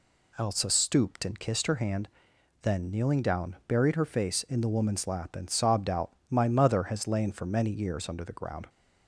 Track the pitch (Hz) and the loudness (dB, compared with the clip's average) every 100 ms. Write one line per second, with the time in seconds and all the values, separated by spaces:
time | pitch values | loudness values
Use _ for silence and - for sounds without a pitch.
0 | _ _ _ - 110 - - - - 151 | _ _ _ -6 -4 -2 0 0 4 4
1 | 104 - 95 107 - 110 - 147 107 98 | 2 -2 -8 -6 -4 -2 -2 -2 0 -2
2 | 104 _ _ _ _ _ 110 95 90 104 | -6 _ _ _ _ _ -2 0 -2 0
3 | 127 143 113 90 87 92 - 120 139 160 | 2 2 2 0 -2 -10 0 2 4 2
4 | 151 120 95 - - 123 113 110 107 101 | -2 0 0 -2 -2 -2 0 2 0 0
5 | - 92 87 92 90 - 117 113 95 87 | -2 -4 -6 -10 -6 0 2 2 2 -2
6 | 82 _ _ 127 120 123 135 107 92 107 | -4 _ _ 2 4 6 6 4 0 -4
7 | - 110 107 - 90 110 113 104 101 78 | -2 0 -2 -4 -2 0 0 0 -2 -4
8 | - 85 85 - 82 78 90 _ _ _ | -6 -8 -8 -8 -10 -10 -12 _ _ _